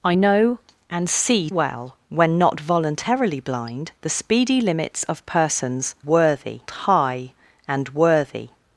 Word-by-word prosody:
I 180 -1 +3
know 200 +6 +4 0.3
and 175 0 -3
see 205 -9 +2
well, 140 -7 -4
when 165 0 +3
not 175 -1 +3
voluntarily 170 - -1
blind, 125 +3 -7
the 160 - -5
speedy 250 +9 +2
limits 165 -7 -2
of 160 - -7
persons 135 -6 -1
worthy 150 -1 +1
high 130 -9 0 0.4
and 140 -1 -3
worthy. 155 -1 +1
160 Hz, 125 wpm, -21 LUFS, 140-180 Hz, 0.4 s, know